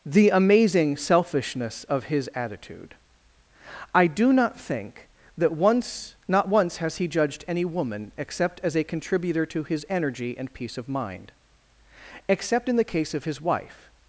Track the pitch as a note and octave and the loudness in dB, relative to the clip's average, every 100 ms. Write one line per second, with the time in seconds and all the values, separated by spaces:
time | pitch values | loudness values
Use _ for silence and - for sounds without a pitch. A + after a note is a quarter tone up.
0 | D3 E3 G#3 F#3+ F#3+ G#3 A3 F3+ D3+ C#3+ | 4 6 6 6 6 6 6 4 2 -2
1 | - F3 E3+ C#3+ - C3 A#2 - - C#3 | 2 2 4 -2 -4 -6 -8 -8 -4 -4
2 | A#2 D3 A#2+ B2+ A#2+ G2+ - F2 F2+ - | -2 -4 -4 -8 -8 -10 -14 -16 -18 -20
3 | _ _ _ _ _ _ - - - F3+ | _ _ _ _ _ _ -18 -18 0 4
4 | F3+ D3 B3 C4 A#3+ - - B2+ G2 - | 4 4 4 4 2 -4 -8 -8 -8 -16
5 | - _ - - E3 D#3 G3 B3 - - | -20 _ -20 0 0 4 4 4 -2 -12
6 | - _ - F#3+ F#3+ G#3 F3 - E3 - | -14 _ 0 0 4 2 2 -2 -6 -4
7 | F3+ D#3+ D3+ C3 - E3+ F3+ E3+ C3 G#2 | -2 0 0 -2 -6 -2 -2 -2 -4 -6
8 | G#2 - C#3+ - F3+ - F3+ D#3 D#3 E3 | -10 -10 -10 -2 -2 -2 -2 -2 -2 -6
9 | - F#3 F3 D#3+ D#3 E3 D3 D#3 - F#3 | -2 -2 0 -2 -2 -4 -4 -4 -2 -2
10 | D3 B2 A#2+ A#2+ C3 - A#2+ - A#2+ C3+ | -2 -2 -8 -6 -10 -8 -8 -8 -6 -6
11 | G#2+ F#2 - _ _ _ _ _ _ - | -4 -8 -14 _ _ _ _ _ _ -20
12 | - - - F#3+ - A#3+ A#3+ A#3 A3 E3+ | -20 -12 -2 -2 0 -2 2 0 0 -2
13 | D#3 D3+ E3 C#3 E3 B2+ - - - _ | -2 -4 -6 -4 -2 -2 -4 -20 -20 _